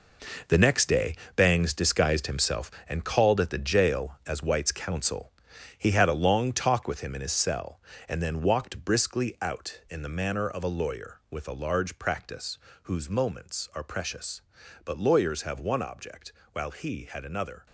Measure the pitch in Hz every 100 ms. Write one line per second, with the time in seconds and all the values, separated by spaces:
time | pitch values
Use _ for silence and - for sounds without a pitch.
0 | _ - - - - 85 123 - - 62
1 | 53 82 - - 92 85 82 76 85 -
2 | 78 78 - 67 - 58 - - - 82
3 | - - 110 101 85 71 69 98 90 65
4 | 65 - - 76 78 78 73 - - 82
5 | - - - _ _ - - - 107 101
6 | 92 78 90 104 127 123 127 123 - 71
7 | 69 67 67 - - 67 50 - - -
8 | - 82 82 80 87 117 - - 90 110
9 | - 127 123 - 90 69 - - _ 82
10 | 73 82 95 101 104 92 90 85 78 62
11 | 50 - _ 78 71 65 76 90 92 -
12 | - 82 - - - - - - - 90
13 | 73 110 127 73 - - - - - -
14 | 90 - - - _ - - - - 76
15 | 113 160 85 76 80 67 82 131 67 -
16 | - - - _ _ - 76 - 82 69
17 | 60 71 69 95 95 - _